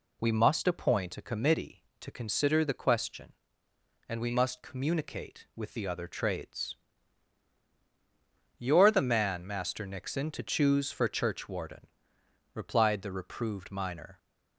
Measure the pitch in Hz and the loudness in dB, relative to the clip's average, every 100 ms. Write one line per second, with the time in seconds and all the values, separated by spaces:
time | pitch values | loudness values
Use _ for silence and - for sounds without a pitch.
0 | _ _ 117 110 120 160 - 175 - 107 | _ _ 2 6 4 4 0 0 2 2
1 | 92 - - 110 135 151 78 - _ _ | 0 -8 -6 0 2 2 0 -14 _ _
2 | - - 113 - 143 156 147 - - 117 | -14 -8 -6 0 2 2 0 0 2 2
3 | - - - _ _ _ _ _ _ _ | 0 -12 -18 _ _ _ _ _ _ _
4 | - 117 120 123 131 - - 127 139 170 | -8 -4 0 0 0 -2 -10 -4 -2 -2
5 | - 98 80 - - - 107 - 98 87 | -2 -8 -10 -14 -18 -10 -6 -4 -4 -4
6 | 87 - 110 90 - - - - _ _ | -6 -2 0 0 -6 -10 -10 -10 _ _
7 | _ _ _ _ _ _ _ _ _ _ | _ _ _ _ _ _ _ _ _ _
8 | _ _ _ _ _ _ 123 160 202 208 | _ _ _ _ _ _ 4 6 8 6
9 | 127 113 104 90 90 101 92 - 98 95 | 2 2 0 -2 -4 -4 -4 -6 -6 -6
10 | - - 151 - - - 143 139 139 - | -6 -4 -4 -6 -6 2 4 2 0 -2
11 | 117 - 117 - - 92 80 - - _ | -2 0 -2 -2 -8 -6 -6 -12 -18 _
12 | _ _ _ _ _ 113 - 120 110 104 | _ _ _ _ _ -10 0 4 4 2
13 | 101 92 - - 113 101 - 98 95 85 | -4 -6 -8 -4 -2 -2 -6 -4 -4 -6
14 | - - _ _ _ | -12 -16 _ _ _